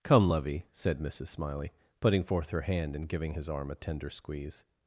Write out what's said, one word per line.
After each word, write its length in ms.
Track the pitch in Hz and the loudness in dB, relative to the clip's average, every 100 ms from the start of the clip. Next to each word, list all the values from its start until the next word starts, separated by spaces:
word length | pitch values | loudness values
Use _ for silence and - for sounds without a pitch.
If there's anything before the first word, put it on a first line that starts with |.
"Come, 240 | - 135 92 | 8 8 8
lovey," 380 | 82 73 73 - | 4 0 -6 -8
said 300 | - 92 73 | -4 -2 0
Missus 280 | 73 - - | -4 -6 -10
Smiley, 420 | - 76 71 73 _ _ _ | -6 -4 -4 -8 _ _ _
putting 220 | 117 98 | 4 4
forth 280 | 87 90 80 | 2 -2 0
her 100 | 85 | -4
hand 340 | 87 90 78 73 | 0 0 -2 -4
and 140 | 78 | -4
giving 240 | 82 80 | -4 -4
his 160 | 76 76 | -6 -6
arm 220 | 73 69 | -6 -6
a 40 | 73 | -8
tender 360 | - 76 71 | -6 -6 -6
squeeze. 520 | - - 73 71 - _ _ | -10 -10 -8 -8 -12 _ _